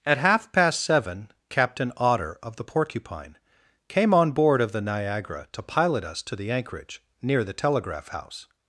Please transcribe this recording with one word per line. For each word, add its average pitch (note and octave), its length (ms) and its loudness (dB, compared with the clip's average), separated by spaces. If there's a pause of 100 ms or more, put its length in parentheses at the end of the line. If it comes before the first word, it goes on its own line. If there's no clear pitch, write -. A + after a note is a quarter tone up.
At D3 140 2
half F#3+ 340 2
past E3+ 280 2
seven, G#2+ 500 0 (200)
Captain B2+ 460 0
Otter, A#2 460 2
of A2+ 140 -12
the - 80 -10
Porcupine, F#2+ 760 -6 (520)
came G3+ 240 4
on E3 180 6
board C#3+ 300 4
of A2 100 0
the A2 80 -4
Niagara G2+ 720 -6
to A2 100 -10
pilot D#3 440 0
us D#2+ 160 -10
to - 160 -10
the G2+ 120 -8
anchorage, A#2+ 520 -8 (200)
near B2+ 220 0
the F#2 80 -6
telegraph G2 560 -2
house. - 400 -14 (200)